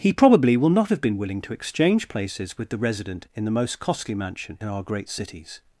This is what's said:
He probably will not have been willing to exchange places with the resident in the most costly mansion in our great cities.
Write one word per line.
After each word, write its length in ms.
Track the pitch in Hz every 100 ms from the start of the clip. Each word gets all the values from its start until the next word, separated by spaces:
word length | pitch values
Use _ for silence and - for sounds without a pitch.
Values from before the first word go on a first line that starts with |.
He 120 | 196
probably 440 | 180 269 233 123 120
will 140 | 156
not 180 | 190 208
have 100 | 196
been 200 | 120 101
willing 220 | 101 98
to 120 | -
exchange 540 | 113 - - 165 214 -
places 500 | 110 98 - 92 -
with 120 | 113
the 80 | 107
resident 480 | 117 104 98 90 -
in 100 | -
the 60 | 107
most 280 | 113 123 -
costly 360 | - 170 -
mansion 420 | 101 95 90 - 98
in 80 | 107
our 140 | 101
great 260 | 95 104 98
cities. 540 | - 104 82 80 - _ _